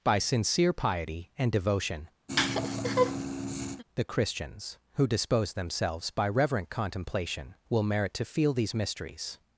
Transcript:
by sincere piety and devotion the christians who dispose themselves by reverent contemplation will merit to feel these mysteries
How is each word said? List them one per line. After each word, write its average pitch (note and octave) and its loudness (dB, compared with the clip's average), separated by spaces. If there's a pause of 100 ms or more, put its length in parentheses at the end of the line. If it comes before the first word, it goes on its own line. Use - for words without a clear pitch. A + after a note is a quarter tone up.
by G#2+ 6
sincere C3+ 2
piety E2+ -4
and B2 2
devotion F#2+ 0 (1900)
the A#2+ 0
christians - -4 (180)
who C3+ 4
dispose A2 2
themselves E2+ -2
by G#2 0
reverent A#2+ 2
contemplation F2+ -4 (140)
will A2+ 4
merit G#2 0
to B2 -4
feel D3 2
these A#2 0
mysteries - -6 (180)